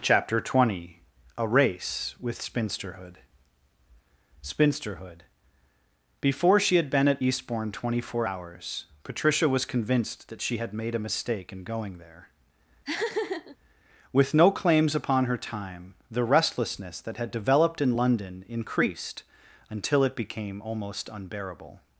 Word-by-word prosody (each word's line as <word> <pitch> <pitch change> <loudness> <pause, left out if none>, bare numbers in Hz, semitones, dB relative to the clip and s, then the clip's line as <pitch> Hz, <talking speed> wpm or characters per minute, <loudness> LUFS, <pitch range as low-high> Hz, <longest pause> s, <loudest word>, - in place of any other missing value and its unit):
CHAPTER 115 0 +4
twenty 95 -10 +1 0.4
A 115 - 0
RACE 120 -6 +2
WITH 120 -2 -5
SPINSTERHOOD 95 -5 -5 1.2
SPINSTERHOOD 95 - -1 0.9
BEFORE 175 +9 +5
she 185 -3 +5
had 165 -5 +1
been 140 0 +4
at 140 -2 +2
Eastbourne 120 -4 -1
twenty 120 +3 -2
four 120 -1 -3
hours 90 -4 -6 0.2
Patricia 155 +1 +2
was 130 -1 +2
convinced 120 -1 -1
that 115 - -11
she 120 - -1
had 115 -3 -6
made 115 +2 -3
a 110 -1 -3
mistake 110 -4 -3
in 95 -2 -12
going 105 -3 -6
there. 85 0 -20 1.9
With 135 +1 +5
no 165 +5 +9
claims 155 -6 +3
upon 135 -3 +2
her 125 0 0
time, 95 -6 -9 0.2
the 120 +2 0
restlessness 115 - +1
that 115 -1 -8
had 120 -1 -4
developed 145 +8 +3
in 125 -4 +2
London 100 -7 0
increased 115 -1 -2 0.4
until 135 +7 +2
it 130 0 -1
became 105 -3 -6
almost 105 -2 -6
unbearable. 95 -3 -10
115 Hz, 130 wpm, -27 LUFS, 100-135 Hz, 1.9 s, no